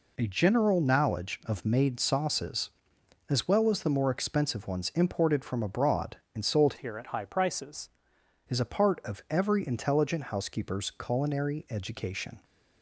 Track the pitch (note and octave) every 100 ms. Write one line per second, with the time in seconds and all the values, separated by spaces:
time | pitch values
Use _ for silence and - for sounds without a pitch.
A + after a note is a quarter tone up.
0 | _ - A2 - F3 A#3 G#3+ F#3 C3+ C3+
1 | C#3 E2+ F#2 - - G#2 A2 B2 C#3 B2
2 | - C#3 D3 - F2 - - _ _ _
3 | _ _ _ C#3 - G#3 A3 G3+ D#3+ C#3
4 | C3+ B2+ - D3 C#3+ G#2 - F#2 F2 E3
5 | F3 - E3 D3 - B2 G#2 A#2+ C#3+ F#2
6 | - - _ A2+ G2 D3+ D3 - B2 G#2+
7 | - A#2 G2+ - F#3 - C#3 D3 - _
8 | _ _ _ _ _ B2 A#2+ - G3+ F3+
9 | - G2+ - D#3 G3+ G#3 E3 A#2 - D3+
10 | D3+ E3 C3 G2+ - - - G2 - _
11 | - B2 D3 C#3+ C#3+ D3+ - G#2+ - A2
12 | F#2+ F#2 - - _ _ _ _